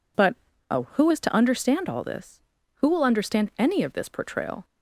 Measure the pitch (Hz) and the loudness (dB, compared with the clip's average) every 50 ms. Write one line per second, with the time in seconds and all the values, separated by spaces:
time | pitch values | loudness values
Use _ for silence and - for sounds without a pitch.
0 | _ _ _ - 202 180 - _ _ _ _ _ _ _ - 127 123 - - - | _ _ _ 2 2 2 2 _ _ _ _ _ _ _ -4 -4 -4 -4 0 2
1 | 302 330 320 - - - - 214 240 247 254 - - 247 269 359 381 - 117 120 | 2 2 2 2 0 0 2 4 4 2 2 0 0 0 0 0 -2 -6 -6 -6
2 | - - - - - - - _ _ _ _ _ _ _ _ _ - 294 349 339 | -6 -6 -10 -10 -12 -16 -20 _ _ _ _ _ _ _ _ _ 0 0 2 2
3 | 285 254 233 214 196 - - 214 208 196 _ - 214 311 403 330 165 135 - - | 2 2 2 0 0 -2 0 -2 -2 -2 _ 0 0 0 2 0 -2 -2 -4 -8
4 | - - - - - - - - - - - - - _ _ _ | -10 -8 -8 -8 -8 -6 -6 -6 -6 -6 -8 -10 -12 _ _ _